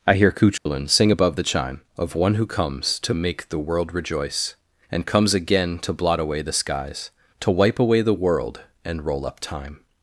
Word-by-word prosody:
I 100 - +7
hear 100 -1 +6
Cuchulain 75 -10 +1
sing 105 +7 +7
above 90 -6 +3
the - - -2
chime 65 +2 -2 0.2
Of - - -5
One 95 +5 +2
Who 110 +1 0
comes 75 -10 -2
to - - -1
make 85 -1 -4
the 80 - -5
world 85 +2 -3
rejoice, 90 -3 -3 0.4
And 85 0 -2
comes 105 -1 +3
again 90 -1 +1
to 95 - -4
blot 85 0 0
away 75 -1 -3
the - - -7
skies, 70 0 -3 0.3
To - - +1
wipe 100 +7 +3
away 115 -2 +4
the 110 -2 +2
world 90 -1 -1 0.2
and 80 -3 -7
roll 70 -3 -3
up - - -10
Time." 75 0 -10
85 Hz, 200 wpm, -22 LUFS, 75-100 Hz, 0.4 s, I